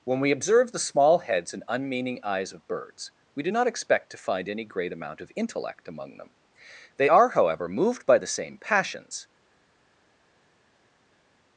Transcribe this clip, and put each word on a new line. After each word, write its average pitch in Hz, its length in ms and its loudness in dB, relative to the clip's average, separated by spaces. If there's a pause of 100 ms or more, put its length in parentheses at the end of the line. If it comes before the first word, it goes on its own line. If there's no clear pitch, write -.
When 127 160 0
we 139 120 2
observe 208 400 2
the 170 80 -8
small 151 400 4
heads 90 340 -2
and 101 140 -10
unmeaning 127 560 -4
eyes 98 300 -2
of 85 140 -20
birds, - 440 -10 (240)
we 139 80 -4
do 180 80 -2
not 240 180 0
expect - 440 0
to - 60 -18
find 95 300 -4
any 107 160 -6
great 90 300 -6
amount 78 260 -10
of 90 160 -16
intellect - 540 -6
among 71 260 -14
them. - 200 -20 (600)
They 139 140 2
are, 208 220 8
however, 85 380 2
moved 160 380 -2
by - 140 6
the 90 80 -2
same 73 320 -8
passions - 680 -4 (2250)